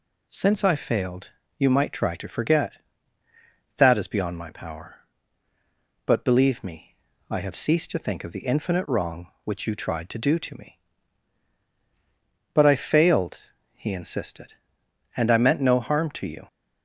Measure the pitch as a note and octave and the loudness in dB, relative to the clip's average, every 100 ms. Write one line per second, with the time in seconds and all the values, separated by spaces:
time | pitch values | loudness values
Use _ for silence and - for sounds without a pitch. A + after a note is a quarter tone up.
0 | _ _ _ - G3+ G#3+ G3 D3 - A2 | _ _ _ -2 0 2 0 0 0 -2
1 | F#2 F2+ - _ _ _ C3+ C3 D3 - | -2 -8 -16 _ _ _ 2 2 0 -2
2 | F#2+ F2 - - A2+ D#3 G#2+ - _ _ | -2 -2 -8 -6 2 2 0 -8 _ _
3 | _ _ _ _ _ _ _ - C3 A2 | _ _ _ _ _ _ _ 4 6 6
4 | F#2 G#2 F2+ F2 E2 - E2+ D#2 E2+ - | 0 -2 -2 -6 -12 -12 -12 -12 -14 -20
5 | _ _ _ _ _ _ _ _ _ _ | _ _ _ _ _ _ _ _ _ _
6 | - A2+ - B2 C3+ A#2+ F#2 E2 _ _ | 0 2 4 4 4 0 -8 -12 _ _
7 | _ _ _ G2 F#2 - - E3+ - - | _ _ _ -4 -4 -2 0 0 -2 -4
8 | - F#2 F2 F#2 C3 C#3+ - F3 - A#2 | -4 -6 -6 -8 -2 -2 0 -4 0 -2
9 | E2+ E2+ F2 _ - G2+ - G#2 - E2 | -2 -6 -14 _ -8 -4 -4 -4 -4 -6
10 | E2 A2+ C#3 E3+ - - - _ _ _ | -6 -4 -2 -2 -4 -14 -18 _ _ _
11 | _ _ _ _ _ _ _ _ _ _ | _ _ _ _ _ _ _ _ _ _
12 | _ _ _ _ _ - D3 C3+ - D3+ | _ _ _ _ _ 4 6 4 2 4
13 | E3+ B2+ F2 - _ _ _ _ A2 F#2 | 4 2 0 -8 _ _ _ _ -6 -4
14 | F2+ - D#2+ - - - _ _ _ _ | -4 -6 -6 -12 -20 -20 _ _ _ _
15 | _ - A2+ A#2 B2 D3 C3+ B2 A2 D3+ | _ -2 2 4 4 2 2 0 0 -2
16 | D#3+ - F2 D#2 - _ _ _ | -2 -6 -8 -8 -16 _ _ _